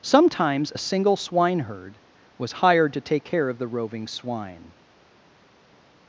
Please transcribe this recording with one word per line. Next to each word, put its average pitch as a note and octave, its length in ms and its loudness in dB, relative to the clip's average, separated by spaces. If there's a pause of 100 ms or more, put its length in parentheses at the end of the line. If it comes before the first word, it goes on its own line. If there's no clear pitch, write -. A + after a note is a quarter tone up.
Sometimes D#3 680 4
a - 60 -10
single G3 380 0
swineherd C3 840 -2 (380)
was A#2+ 220 -8
hired E3 320 4
to C#3 80 -6
take D3 240 -4
care D#3 260 -2
of A#2+ 120 -6
the B2 80 -4
roving A2+ 400 -6
swine. F#2+ 680 -10 (1300)